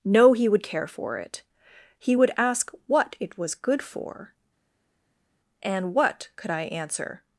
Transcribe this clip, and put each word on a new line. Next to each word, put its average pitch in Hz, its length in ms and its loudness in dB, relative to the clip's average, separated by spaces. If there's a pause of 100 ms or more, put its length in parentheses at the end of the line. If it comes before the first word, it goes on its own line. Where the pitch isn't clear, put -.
No 226 300 8
he 233 160 2
would 208 140 4
care - 240 -6
for - 300 -8
it. - 260 -12 (540)
He - 180 0
would 254 240 4
ask 247 340 -2 (160)
what 285 320 0
it - 180 -8
was 170 180 -6
good 269 280 -2
for, - 500 -12 (1300)
and 185 320 -4
what - 420 0
could - 140 -10
I 160 120 -4
answer? - 600 -8 (160)